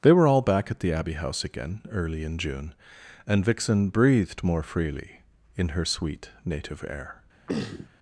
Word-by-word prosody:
They 150 - +10
were 170 -2 +9
all 135 -1 +7
back 100 -2 +2
at 115 - -5
the 90 - 0
Abbey 80 +1 -3
House 80 +1 -3
again 100 +6 -8
early 80 -6 -4
in 80 +1 -6
June, 75 0 -5 0.5
and 100 -2 +3
Vixen 110 -3 +2
breathed 110 -5 +4
more 85 -3 +1
freely 80 -4 -5 0.3
in 90 - -1
her 85 +2 -2
sweet 80 -3 -3
native - - -6
air. - - -11
90 Hz, 165 wpm, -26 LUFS, 80-110 Hz, 0.5 s, They